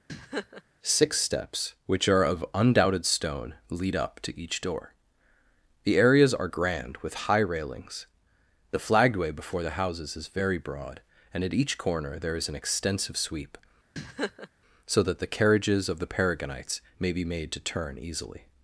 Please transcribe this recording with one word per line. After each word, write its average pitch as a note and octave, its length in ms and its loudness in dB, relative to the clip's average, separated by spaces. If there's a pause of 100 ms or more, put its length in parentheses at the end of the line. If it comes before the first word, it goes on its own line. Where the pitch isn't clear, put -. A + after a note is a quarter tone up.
(840)
Six - 360 2
steps, - 560 -4 (100)
which F#2+ 220 2
are F#2+ 160 6
of D#2+ 200 0 (120)
undoubted F#2+ 500 4
stone, C#2 480 -2 (160)
lead F2+ 260 -2
up C#2 260 -2
to - 200 -10
each - 200 -6
door. - 340 -6 (880)
The G2+ 120 4
areas C3 380 8
are F2+ 140 -2
grand E2 560 -2
with - 240 -8
high G#2+ 180 6
railings. D#2+ 600 -6 (640)
The - 100 -2
flagged A2 380 4
way E2 120 0
before D#2 320 -6
the D#2+ 100 -2
houses E2+ 440 -4
is D#2 120 -10
very F#2+ 300 0
broad, C#2 440 -8 (320)
and F2+ 100 0
at F#2 80 -2
each C#3 240 2
corner D#2+ 420 -4
there E2 180 -2
is E2 120 -4
an D2+ 80 -6
extensive - 640 -4
sweep, - 400 -8 (1300)
so - 160 2
that F2 160 0
the F2+ 80 -4
carriages G#2 600 2
of E2 120 -4
the - 80 -6
Paragonites D2+ 760 -4 (180)
may F2+ 140 -2
be F2 120 -2
made E2 280 -6
to - 80 -8
turn D2 380 -6
easily. C#2 480 -10 (180)